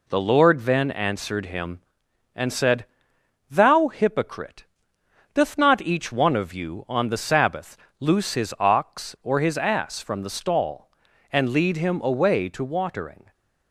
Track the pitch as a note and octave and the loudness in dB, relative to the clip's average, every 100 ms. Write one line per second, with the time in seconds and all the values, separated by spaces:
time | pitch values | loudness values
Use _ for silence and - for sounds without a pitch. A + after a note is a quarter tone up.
0 | _ G2 G2 C3 E3 D3+ A#2 C3 C#3 - | _ -2 2 6 6 4 2 0 0 -2
1 | G2+ G2+ - G#2 F2+ F2+ F2 F2 _ _ | -4 -4 -4 -6 -6 -8 -8 -10 _ _
2 | _ _ _ - B2+ - C3 A#2+ - _ | _ _ _ -6 -6 0 2 2 -2 _
3 | _ _ _ _ _ C#3+ A3+ D#4+ D#4 - | _ _ _ _ _ 4 6 6 2 0
4 | G#3+ - - - D2 - _ _ _ _ | 0 0 -6 -8 -14 -16 _ _ _ _
5 | _ _ _ - D4 - C#4+ C4+ - E3+ | _ _ _ 0 0 4 4 4 0 -4
6 | - A#2 D#3+ A#2+ F2 F#2 E2 F#2 - B2 | -4 2 2 2 -2 -8 -8 -10 -4 -2
7 | A#2+ A2 - D#3 A2+ E2 - - _ _ | -2 -4 2 2 2 0 -16 -20 _ _
8 | C#3+ G3 - B2+ A2 - G2+ A2+ - - | 0 0 0 -4 -4 0 2 2 0 -14
9 | - - A#2 C#3 D#3+ C#3 E3+ G3+ D#2 - | -16 -12 -4 0 0 -2 -2 -4 -6 -12
10 | - G2+ G2 - - E3 E2+ C#2 _ _ | -8 -6 -6 -8 -2 -2 -2 -8 _ _
11 | _ _ _ C#3+ B2+ C#3 F3+ D#3+ F3+ F3 | _ _ _ -2 0 0 0 -2 -4 -2
12 | B2+ B2+ F#3 C#3 F2+ - C3 E3 F#3 G#2 | -2 0 0 0 -4 -8 -6 -6 -6 -8
13 | D#2 - - _ _ _ _ | -12 -16 -20 _ _ _ _